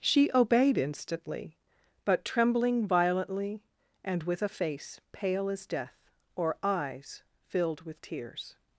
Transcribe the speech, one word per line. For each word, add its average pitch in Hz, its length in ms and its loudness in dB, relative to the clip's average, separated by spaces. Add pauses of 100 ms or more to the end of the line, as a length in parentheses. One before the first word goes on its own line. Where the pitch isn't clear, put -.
She 285 300 4
obeyed 247 460 6
instantly, 156 760 -6 (480)
but 185 200 2
trembling 240 640 2
violently, 185 760 0 (400)
and 180 220 -4
with 175 180 -2
a 202 60 0
face 160 560 -6 (100)
pale 196 380 -4
as 196 160 -6
death, 131 320 -6 (400)
or 165 260 -2
eyes 147 600 -4 (240)
filled 165 340 -2
with 160 220 -14
tears. - 560 -10 (220)